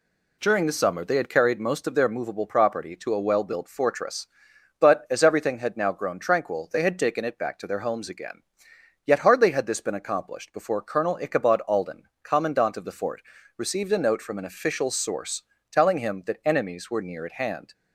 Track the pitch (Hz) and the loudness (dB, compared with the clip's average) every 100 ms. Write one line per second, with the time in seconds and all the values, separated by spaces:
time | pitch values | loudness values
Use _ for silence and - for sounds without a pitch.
0 | _ _ _ _ 196 214 156 151 107 85 | _ _ _ _ 0 2 0 2 0 0
1 | 90 135 123 143 120 117 113 147 156 139 | -2 -2 2 4 4 2 -2 -4 -2 2
2 | 123 117 113 104 104 123 107 87 80 87 | 2 0 -6 -6 -2 4 4 2 -10 -10
3 | - 104 101 104 98 87 - - 123 - | -4 -2 2 0 0 -6 -8 -2 -2 -2
4 | - - - _ _ _ _ _ 151 147 | -10 -10 -14 _ _ _ _ _ 6 6
5 | - 123 160 156 143 120 120 110 101 90 | 2 4 4 4 -2 -2 -6 -2 -2 -2
6 | 98 90 - 175 - 82 80 - 175 185 | -6 -6 -2 -2 0 -8 -4 -2 -2 0
7 | 123 113 117 - 76 - 92 98 117 113 | -2 -2 -8 -6 -8 -8 -8 -6 -4 -6
8 | 95 92 62 - _ _ _ - _ _ | -8 -12 -14 -16 _ _ _ -20 _ _
9 | - 143 185 247 220 139 113 110 - 101 | 2 4 6 6 4 2 -2 -4 -4 -6
10 | - 98 - - - 104 - 107 - 151 | -4 -6 -6 -14 -14 -14 -6 -6 -2 -2
11 | 165 175 - 123 120 113 - 104 85 - | -2 -4 -2 0 4 2 2 0 0 -10
12 | _ _ - 147 160 131 110 101 95 - | _ _ -2 0 0 0 0 -2 -12 -6
13 | 90 - - - _ - 117 190 196 208 | -6 -6 -16 -20 _ -8 -6 -4 -2 0
14 | 120 110 - 101 92 - 160 - 135 - | 2 0 -4 -8 -10 -6 -6 -2 -4 -2
15 | - 80 - - _ _ _ 151 175 170 | -4 -6 -8 -12 _ _ _ 2 2 2
16 | 117 95 90 107 156 156 98 87 - 117 | -4 -4 -6 -2 0 0 -2 -10 -6 -6
17 | 92 85 82 - 123 82 - _ _ | -6 -10 -10 -6 -6 -6 -12 _ _